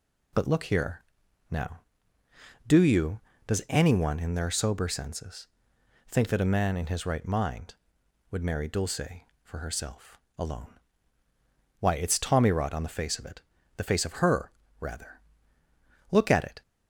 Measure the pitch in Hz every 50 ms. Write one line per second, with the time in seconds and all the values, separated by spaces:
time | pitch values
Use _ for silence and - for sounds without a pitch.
0 | _ _ _ _ _ _ _ 110 - - 156 160 - - 104 85 71 - 87 -
1 | _ _ _ _ _ _ _ _ _ _ 87 78 65 - - - _ _ _ _
2 | _ _ _ _ _ _ _ - - - - _ _ 113 143 170 180 151 113 87
3 | 78 78 98 110 _ _ _ _ _ - 110 95 - - - 147 170 165 117 92
4 | 82 76 73 80 85 82 87 87 85 87 - - - 107 104 92 92 87 - -
5 | 69 73 73 - - 98 - - - _ _ _ _ _ _ _ _ _ _ _
6 | _ - - 127 117 - 110 98 95 92 98 101 101 98 95 90 82 82 92 85
7 | - 90 82 78 - 92 98 110 107 78 62 55 87 - - _ _ _ _ _
8 | _ _ _ _ _ _ - 90 85 87 80 76 76 78 - 98 95 92 - -
9 | - - 87 87 _ _ _ _ _ - - 80 85 82 - - - 69 - -
10 | - - - _ _ _ _ - 87 80 71 58 - - - _ _ _ _ _
11 | _ _ _ _ _ _ _ _ _ _ _ _ _ _ _ _ - 95 82 71
12 | 90 - - - - - 135 131 123 107 87 80 71 69 - 78 80 80 - -
13 | 80 76 - - 67 - - - _ _ _ _ _ _ _ - - - 98 90
14 | - 87 - - 175 175 143 76 - - _ _ _ _ _ _ - - 60 -
15 | - - - _ _ _ _ _ _ _ _ _ _ _ _ _ _ _ _ _
16 | _ _ - 208 214 - 127 85 - - - - _ _ _ _ _